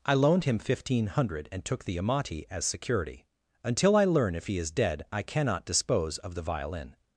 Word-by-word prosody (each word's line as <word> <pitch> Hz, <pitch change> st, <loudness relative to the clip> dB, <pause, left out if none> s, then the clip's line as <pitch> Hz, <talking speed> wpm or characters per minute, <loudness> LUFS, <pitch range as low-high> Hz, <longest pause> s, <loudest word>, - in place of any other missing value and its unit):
I 140 Hz, 0 st, +4 dB
loaned 150 Hz, +6 st, +5 dB
him 130 Hz, -5 st, +2 dB
fifteen 125 Hz, 0 st, -1 dB
hundred 100 Hz, -, -2 dB
and 95 Hz, -1 st, -9 dB
took 130 Hz, -, -4 dB
the 95 Hz, -4 st, -5 dB
Amati 100 Hz, -, -2 dB
as -, -, -6 dB
security. -, -, -2 dB, 0.4 s
Until 180 Hz, -, +4 dB
I 200 Hz, -, +7 dB
learn 135 Hz, -, +3 dB
if 85 Hz, -, -8 dB
he 100 Hz, -4 st, -2 dB
is 85 Hz, -2 st, -3 dB
dead -, -, 0 dB
I 100 Hz, -1 st, -3 dB
cannot 135 Hz, -, -1 dB
dispose 80 Hz, -2 st, +1 dB
of 95 Hz, -4 st, -12 dB
the 85 Hz, -, -5 dB
violin. -, -, -6 dB
115 Hz, 200 wpm, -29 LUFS, 90-140 Hz, 0.4 s, I